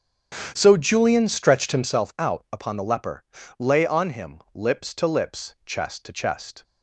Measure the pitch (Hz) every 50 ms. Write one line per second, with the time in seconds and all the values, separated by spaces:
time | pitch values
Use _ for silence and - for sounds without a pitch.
0 | _ _ _ _ _ _ - - - - - - - 202 202 175 139 - 220 226
1 | 226 233 233 233 226 208 - - - 156 135 - - - - 135 117 - - 117
2 | 104 - _ - 165 135 90 - _ _ - 107 - 110 104 101 95 107 117 113
3 | - 92 71 64 _ _ _ - - - - _ 120 127 139 151 165 - 156 160
4 | 185 185 123 120 90 76 71 85 - _ _ - 104 117 117 - - - - -
5 | 175 165 160 131 95 - - - - - - _ _ - - - 78 71 - -
6 | _ - - - - - 76 - - - - - _ _ _ _